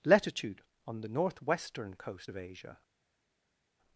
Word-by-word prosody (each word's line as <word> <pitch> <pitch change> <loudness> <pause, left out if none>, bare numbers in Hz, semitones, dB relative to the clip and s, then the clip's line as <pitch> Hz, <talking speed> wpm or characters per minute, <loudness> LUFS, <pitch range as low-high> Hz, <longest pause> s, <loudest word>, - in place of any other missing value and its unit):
latitude, 175 - +6 0.2
on 115 -1 -6
the 110 - -7
northwestern 150 - 0
coast 90 0 -10
of - - -9
Asia. 90 -1 -11
115 Hz, 105 wpm, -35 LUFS, -, 0.2 s, latitude